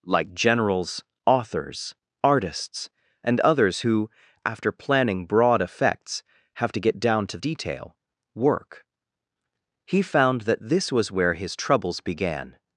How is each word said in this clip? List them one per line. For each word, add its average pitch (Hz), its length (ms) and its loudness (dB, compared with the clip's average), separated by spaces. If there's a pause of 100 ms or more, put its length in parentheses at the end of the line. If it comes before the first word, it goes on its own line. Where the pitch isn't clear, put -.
Like 90 280 0
generals, 101 680 0 (220)
authors, 95 680 0 (300)
artists, 131 680 0 (340)
and 120 180 0
others 127 400 4
who, 110 300 0 (360)
after 110 260 -4
planning 113 540 0
broad 113 340 4
effects, - 600 -2 (320)
have 117 180 -4
to - 80 -4
get 98 200 0
down 110 280 0
to 90 100 -12
detail 85 600 -8 (380)
work, 117 500 -2 (1000)
he 196 160 0
found 131 400 2
that 104 180 0
this 151 320 -4
was 117 180 0
where 90 220 2
his 85 240 -8
troubles 95 460 -2
began. 78 560 -6 (180)